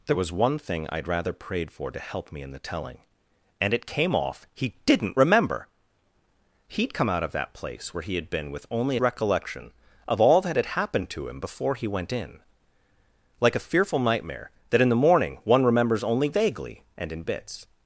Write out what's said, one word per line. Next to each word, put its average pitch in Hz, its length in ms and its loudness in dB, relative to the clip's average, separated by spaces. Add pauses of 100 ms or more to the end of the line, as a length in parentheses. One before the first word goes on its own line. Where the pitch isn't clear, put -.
There 92 80 2
was 87 160 -2
one 117 260 2
thing 85 320 -6
I'd 78 180 -6
rather 85 260 -2
prayed 85 380 -6
for 67 200 -8
to - 80 -10
help - 320 -10
me 73 100 -10
in 67 100 -12
the 67 80 -12
telling, - 380 -8 (600)
and 101 140 2
it 120 120 -2
came 160 300 -2
off 71 400 -4
he 135 180 -4 (140)
didn't 143 300 2
remember! 147 520 2 (1000)
He'd 240 260 -4
come 120 160 -2
out 85 140 0
of 78 80 -6
that 76 220 -6
place - 400 -10
where 85 80 -6
he 90 140 -4
had 80 140 -6
been 76 200 -4
with 71 200 -10
only 123 300 -2
recollection 98 720 -2 (340)
of 107 140 0
all 147 220 8
that 170 140 -2
had 117 100 2
happened 175 440 -4
to 69 160 -8
him 65 140 -10
before 131 340 -4
he 123 140 -6
went 98 240 -4
in. 107 260 -8 (1000)
Like 120 160 6
a - 140 -4
fearful 165 280 2
nightmare 117 520 -2 (200)
that 120 100 4
in 123 100 6
the 117 40 4
morning 127 480 4
one 127 220 6
remembers 117 400 4
only 127 240 0
vaguely 127 560 -4 (120)
and 85 140 -6
in 82 120 -8
bits. - 440 -8 (200)